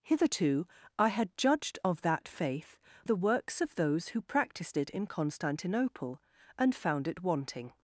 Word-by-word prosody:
Hitherto 185 - +3 0.3
I 215 +1 +6
had 220 -3 -1
judged 285 +3 +3
of 180 -4 +1
that 165 -2 +1
Faith 150 -2 -5 0.2
the 225 - +2
works 215 - +1
of 330 -4 -1
those 160 0 +1
who 230 - -2
practised 195 - -1
it 145 +1 0
in 205 - -3
Constantinople, 155 - -2 0.4
and 260 0 +5
found 150 -3 -1
it 180 +2 -4
wanting. 135 -8 -2
175 Hz, 150 wpm, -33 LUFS, 150-230 Hz, 0.4 s, I